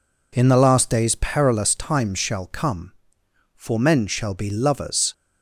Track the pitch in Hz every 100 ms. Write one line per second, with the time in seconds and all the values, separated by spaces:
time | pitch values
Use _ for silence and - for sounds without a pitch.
0 | _ _ _ - 127 127 131 127 - 117
1 | 113 - - 151 139 110 101 - - 151
2 | 110 92 - 101 90 - 156 90 87 _
3 | _ _ _ _ _ _ - 113 135 156
4 | 101 - 110 92 104 104 139 139 76 -
5 | - - _ _